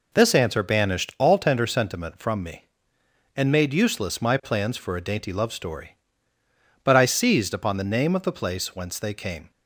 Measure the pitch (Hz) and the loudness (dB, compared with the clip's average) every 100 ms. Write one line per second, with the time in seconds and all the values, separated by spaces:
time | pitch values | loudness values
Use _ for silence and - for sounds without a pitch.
0 | _ 190 226 151 117 113 101 107 101 90 | _ 2 4 4 2 0 0 2 2 0
1 | - - 139 190 160 123 117 - 107 87 | -4 0 2 4 2 0 0 -2 -2 -6
2 | 82 - 117 107 85 82 _ _ _ _ | -10 -6 -6 -4 -8 -12 _ _ _ _
3 | _ _ _ - 135 156 151 147 240 - | _ _ _ -2 2 2 2 2 0 0
4 | 95 - 117 131 - 110 104 127 - 90 | -6 -2 0 0 0 -2 -2 -4 -6 -6
5 | 87 104 - 92 117 - 87 76 - _ | -4 -6 -6 -4 -4 -6 -10 -10 -14 _
6 | _ _ _ _ _ _ _ _ - 131 | _ _ _ _ _ _ _ _ 4 6
7 | 127 - 247 170 98 101 107 98 98 113 | 6 2 2 2 0 -4 -2 -2 -2 0
8 | 147 185 - - 98 92 - - 90 - | 0 0 -2 -4 -4 -4 -6 -8 -10 -8
9 | 107 101 98 82 76 _ | -8 -6 -8 -10 -14 _